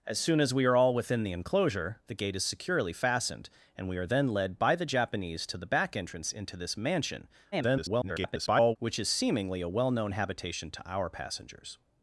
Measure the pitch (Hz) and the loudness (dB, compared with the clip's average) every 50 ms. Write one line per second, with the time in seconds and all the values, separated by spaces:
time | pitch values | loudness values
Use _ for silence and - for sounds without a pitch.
0 | _ - 110 - - 170 165 151 147 123 127 135 131 127 123 123 127 127 123 120 | _ -4 -4 0 2 4 6 6 6 4 4 4 4 6 8 8 8 6 4 2
1 | 110 - 127 117 110 98 87 87 - - - 196 196 151 98 98 80 90 110 - | 2 2 0 0 2 0 -2 -4 -2 0 2 4 4 4 2 0 -4 -4 -6 -8
2 | _ - 110 - 104 98 95 95 - - - - - - 180 156 110 87 87 - | _ -12 -6 -4 -4 -2 -2 -2 -2 -2 -4 -6 -4 -2 0 0 0 -2 -2 0
3 | - 127 123 127 - - 71 55 - - _ - - _ _ - 95 92 92 90 | 0 2 2 2 0 -2 -6 -8 -12 -16 _ -20 -20 _ _ -8 -4 -4 -2 -2
4 | 90 87 117 135 143 127 107 101 95 95 90 - 113 127 165 170 175 143 131 123 | 0 2 2 2 4 4 2 2 0 0 0 2 2 2 4 2 0 0 2 0
5 | 120 - - 104 92 85 82 80 - - - 90 90 - 135 151 190 - - 110 | 0 0 -2 -6 -4 -6 -6 -8 -8 -8 -10 -10 -4 -2 0 0 0 -2 -4 -6
6 | 87 - - 85 78 - - 110 101 - - 87 87 85 - - 110 143 185 165 | -6 -6 -10 -8 -8 -8 -6 -8 -10 -10 -8 -8 -8 -6 -6 -4 -2 0 0 0
7 | 127 - - - - - _ - _ _ - 170 131 - 131 135 - 90 104 120 | -2 -2 -6 -10 -12 -18 _ -20 _ _ -4 -2 2 2 2 0 0 0 0 0
8 | 123 92 87 80 92 - - - - - 107 120 117 117 113 _ 117 117 - - | 0 -2 -2 -2 -2 -2 -4 -4 0 4 6 6 6 6 4 _ -4 -4 -2 -2
9 | 101 - - - 254 262 175 110 95 92 92 92 87 85 90 113 127 131 127 113 | -2 -2 0 0 2 2 2 0 0 -2 -2 -2 -2 -2 0 0 0 2 0 0
10 | 107 104 101 107 101 95 92 - - 85 - - - 78 - - - 87 92 98 | 0 -2 -2 -2 -2 -2 -4 -6 -6 -6 -6 -8 -8 -10 -12 -12 -10 -6 -4 -2
11 | 92 - - - 67 - - - - - - - - - - _ _ _ _ _ | -2 -4 -4 -8 -8 -8 -8 -10 -12 -16 -18 -18 -18 -18 -18 _ _ _ _ _